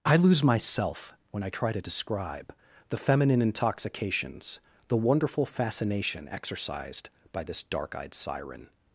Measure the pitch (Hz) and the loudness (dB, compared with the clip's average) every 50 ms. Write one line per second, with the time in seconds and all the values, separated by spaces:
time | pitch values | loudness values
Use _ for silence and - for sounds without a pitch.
0 | _ - 147 165 180 185 185 147 143 135 117 110 - - - - 104 85 - - | _ 6 6 6 8 6 6 6 6 4 4 6 4 4 4 4 2 -2 -4 -8
1 | - - - _ _ _ - 104 98 95 - - - 110 110 101 87 85 - - | -14 -18 -20 _ _ _ -8 -6 -6 -6 -4 -4 -4 -2 -2 -4 0 2 2 2
2 | - - 110 98 95 82 71 73 - - - _ _ _ _ - _ _ - - | 2 0 -4 -4 -4 -8 -8 -10 -12 -16 -20 _ _ _ _ -20 _ _ -8 -2
3 | - - 135 143 143 139 131 120 117 110 107 - 120 110 - - - - - - | 2 2 4 4 4 4 4 4 4 2 0 0 0 0 0 -2 -6 -6 -6 -6
4 | 107 98 - - - 67 67 67 - - - - _ _ _ _ _ _ 123 113 | -6 -4 -4 -4 -6 -8 -12 -8 -4 -4 -4 -4 _ _ _ _ _ _ 0 2
5 | 113 117 139 151 151 139 - - 139 - - - 123 110 - - 113 104 104 101 | 4 4 4 2 2 0 0 -2 -4 -2 -2 -4 -2 -2 0 0 0 0 -2 -2
6 | 95 - - 80 73 - - - - - 98 - - - 73 71 69 65 65 - | -2 -4 -6 -8 -12 -12 -12 -8 -6 -6 -4 -2 -4 -4 -4 -8 -6 -4 -4 -4
7 | - - _ _ _ _ - 85 82 90 - - - _ - 76 76 - - 73 | -4 -6 _ _ _ _ -8 -8 -6 -4 -4 -4 -4 _ -6 -6 -4 -6 -8 -10
8 | 71 69 - - - - 69 69 71 67 64 60 - - _ _ _ _ | -10 -2 0 0 0 0 -4 -8 -10 -12 -14 -16 -18 -20 _ _ _ _